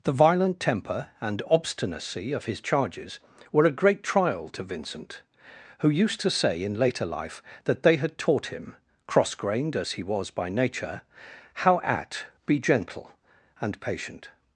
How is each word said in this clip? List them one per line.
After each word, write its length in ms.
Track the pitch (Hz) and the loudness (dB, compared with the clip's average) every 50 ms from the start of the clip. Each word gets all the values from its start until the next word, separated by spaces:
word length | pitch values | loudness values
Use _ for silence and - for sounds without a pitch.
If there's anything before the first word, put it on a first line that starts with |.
| _ | _
The 80 | - | -2
violent 480 | 139 127 151 160 180 180 190 190 180 180 | 4 6 6 6 8 4 2 2 0 _
temper 500 | - 156 123 98 - - 90 110 139 - _ _ | 0 0 0 0 -2 -4 -6 -6 -6 -10 _ _
and 220 | 117 107 104 101 - | -4 -4 -4 -4 2
obstinacy 840 | - 160 165 165 - - - 127 95 82 76 - - - 92 87 123 | 2 2 2 2 -4 -6 -4 -4 -4 -4 -6 -10 -8 -8 -8 -6 -4
of 140 | 147 120 - | -6 -4 -4
his 140 | - 101 - | -6 -8 -6
charges 600 | - - 156 143 131 90 - - - 120 - - _ _ _ - - _ | -2 0 2 2 2 0 -4 -10 -14 -14 -16 -18 _ _ _ -20 -16 _
were 140 | - 151 156 | 4 4 4
a 60 | 165 | 4
great 300 | 135 - 185 202 202 - | 2 4 4 4 4 2
trial 480 | - - - 202 185 165 104 82 78 76 | -4 0 2 2 2 2 -2 -4 -8 -10
to 140 | - - 95 | -10 -10 -8
Vincent, 580 | 92 92 80 73 - - - - _ - - _ _ _ _ _ - - - - - - _ | -8 -8 -8 -8 -10 -12 -12 -14 _ -16 -20 _ _ _ _ _ -20 -20 -20 -20 -20 -8 _
who 100 | - 156 | 2 2
used 300 | 147 156 214 214 - - | 4 4 2 0 0 -2
to 80 | - 196 | -2 -2
say 320 | - - - 120 87 82 92 | 0 2 0 0 0 0 -4
in 160 | 104 104 107 | -4 0 0
later 260 | 131 127 - - 107 | 0 0 0 -2 -6
life 380 | 85 78 73 80 90 - - _ - - - _ | -6 -6 -6 -8 -10 -12 -16 _ -20 -20 -6 _
that 180 | - 123 - - | -2 -2 4 6
they 140 | 170 165 | 4 4
had 200 | 147 131 156 - | 4 0 -6 -6
taught 300 | - - - 151 127 - | -2 0 2 2 2 0
him, 280 | - - 78 78 - - _ _ _ _ _ _ | -6 -10 -10 -12 -14 -18 _ _ _ _ _ _
cross 300 | - - - 120 - - | 2 2 2 2 2 -4
grained 400 | - - 98 104 117 147 160 139 | -6 -4 -2 -2 -2 -2 -2 -2
as 180 | 104 87 - - | -4 -4 -4 -6
he 100 | - 92 | -8 -6
was 280 | 92 107 98 95 - | -4 -4 -4 -4 -6
by 180 | _ - 90 90 | _ -6 -4 -2
nature, 520 | 92 117 131 123 - - - - 90 - _ _ _ - - - - - - - _ | 0 0 0 0 0 -6 -8 -8 -10 -12 _ _ _ -20 -20 -20 -20 -20 -20 -16 _
how 240 | - - 185 180 170 | 2 4 4 4 4
at 440 | - - 120 82 - _ - - - - _ _ _ | 2 -2 -2 -2 -4 _ -12 -12 -12 -14 _ _ _
be 120 | - 147 | 0 0
gentle 540 | 143 - - 147 117 87 - - - - - - _ _ _ _ _ _ _ _ - | 0 4 2 2 2 2 -4 -10 -14 -14 -16 -20 _ _ _ _ _ _ _ _ -6
and 200 | - 107 - _ | -4 -4 -4 _
patient. 500 | - 120 92 80 - - 90 80 - - _ _ _ _ _ | -6 -6 -6 -6 -8 -12 -14 -16 -18 -20 _ _ _ _ _